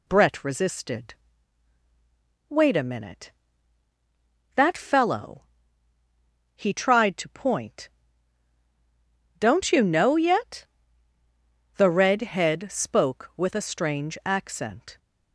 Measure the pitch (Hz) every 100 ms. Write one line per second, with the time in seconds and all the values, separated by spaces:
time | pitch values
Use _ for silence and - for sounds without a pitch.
0 | _ 190 190 - 139 135 190 - - 113
1 | 117 - _ _ _ _ _ _ _ _
2 | _ _ _ _ _ 294 302 175 127 120
3 | 101 - - _ _ _ _ _ _ _
4 | _ _ _ _ _ - 294 - - 277
5 | 226 110 - - _ _ _ _ _ _
6 | _ _ _ _ _ _ 208 - - 240
7 | 214 - - - 269 185 107 - - _
8 | _ _ _ _ _ _ _ _ _ _
9 | _ _ _ _ 214 339 - 320 202 156
10 | 220 320 339 381 508 - _ _ _ _
11 | _ _ _ _ _ _ _ - 196 170
12 | 190 208 214 185 165 160 202 - - 226
13 | 143 - - - 185 - - - 160 143
14 | 151 - 190 190 - - 117 101 - -
15 | _ _ _